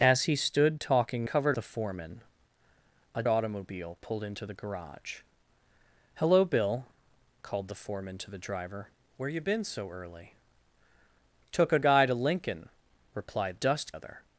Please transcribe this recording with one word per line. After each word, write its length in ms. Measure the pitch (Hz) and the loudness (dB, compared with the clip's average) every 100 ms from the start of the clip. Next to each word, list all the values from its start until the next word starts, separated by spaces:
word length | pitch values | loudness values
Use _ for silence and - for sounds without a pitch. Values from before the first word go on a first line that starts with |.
As 220 | 131 131 | 6 4
he 120 | - | 2
stood 440 | 143 - 147 151 156 | 0 2 4 4 2
talking 500 | - 131 117 120 | 4 4 4 -2
covered 320 | 113 151 143 | 0 0 2
the 80 | 123 | 0
foreman 640 | - - 107 92 82 92 - _ _ _ _ _ _ _ _ | -4 -4 -4 -4 -10 -14 -18 _ _ _ _ _ _ _ _
a 80 | 120 120 | -2 2
automobile 680 | 113 110 104 95 92 85 87 | 2 2 -4 -6 -8 -8 -10
pulled 240 | - 110 | -6 -4
into 220 | 104 101 104 | -4 -6 -8
the 80 | |
garage. 640 | 101 104 95 80 - - - _ _ _ _ _ _ _ _ _ | -8 -8 -8 -10 -12 -14 -14 _ _ _ _ _ _ _ _ _
"Hello, 320 | - 160 185 190 | -2 6 6 6
Bill," 420 | 123 101 120 131 _ _ _ _ _ | 2 2 0 -6 _ _ _ _ _
called 260 | - 101 98 | -6 -6 -6
the 80 | 98 | -10
foreman 420 | - 101 95 95 | -8 -6 -6 -10
to 120 | - | -12
the 60 | 98 | -12
driver. 500 | - 95 90 101 98 _ _ - | -6 -6 -6 -10 -12 _ _ -8
"Where 100 | 135 | -6
you 140 | 165 | -4
been 240 | 156 220 202 | -2 -2 -2
so 240 | - 95 | -6 -6
early?" 420 | 92 87 85 90 _ _ _ _ _ _ _ _ _ _ _ _ | -8 -10 -14 -18 _ _ _ _ _ _ _ _ _ _ _ _
"Took 220 | - 165 | 2 4
a 60 | 151 | 4
guy 280 | 143 139 | 6 6
to 80 | 131 | 6
Lincoln," 560 | 123 135 180 - 85 - _ _ _ _ | 4 2 0 -4 -8 -12 _ _ _ _
replied 420 | 104 - 110 95 | -10 -6 -4 -4
dust 400 | 92 131 151 - | 0 0 0 -4
other. 300 | 80 - - _ | -12 -14 -18 _